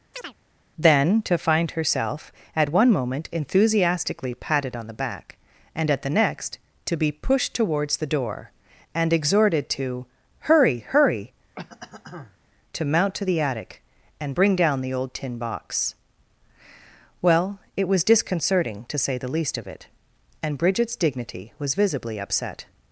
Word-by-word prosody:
Then 160 +7 +5
to 175 -4 +1
find 160 +1 +1
herself 155 -1 -2 0.2
at 150 -2 +2
one 230 +8 +6
moment 135 - -2
enthusiastically 175 - +1
patted 135 -1 -2
on 115 -2 -8
the 115 - -11
back, - - -7 0.4
and 160 -1 -1
at 140 - +1
the 135 - -4
next 220 +9 0 0.3
to 170 - -1
be 150 -1 +1
pushed 265 - 0
towards 150 -10 0
the 155 - -3
door, 130 -8 -4 0.4
and 165 0 +1
exhorted 165 0 +3
to 125 -2 -3 0.3
hurry! 270 - +4
hurry! 255 - +3 1.4
to 160 - -3
mount 170 +7 +2
to 200 - -5
the 180 -3 +1
attic, 130 -7 -4 0.4
and 145 -3 -5
bring 190 +4 +4
down 155 -7 +2
the 130 0 -4
old 130 0 -4
tin 125 -3 -7
box 115 -1 -3 1.3
well, 180 +3 +3 0.2
it 195 -1 0
was 190 -3 +3
disconcerting, 175 - +2
to 145 - -4
say 130 -1 +1
the 125 0 -6
least 155 -3 -2
of 115 - -8
it, 95 - -13 0.6
and 150 -2 -2
Bridget's 215 - +1
dignity 120 - -3
was 145 -1 -2
visibly 135 - -1
upset. 100 - -3
155 Hz, 145 wpm, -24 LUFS, 130-185 Hz, 1.4 s, one